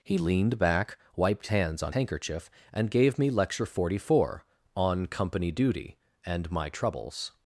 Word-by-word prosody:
He 100 - +1
leaned 95 +8 +2
back, 85 -1 +2 0.2
wiped 95 +3 +1
hands 95 -7 0
on - - -3
handkerchief 130 0 -3 0.2
and 110 0 -1
gave 130 +2 +5
me 140 -1 +4
Lecture 100 -7 +1
Forty 95 +1 -1
four - - +2 0.3
on 95 -1 +1
Company 90 -2 -2
Duty 125 +7 -1 0.3
and 85 -1 -4
My 80 -4 -2
Troubles. - - -4
95 Hz, 150 wpm, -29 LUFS, 85-110 Hz, 0.3 s, gave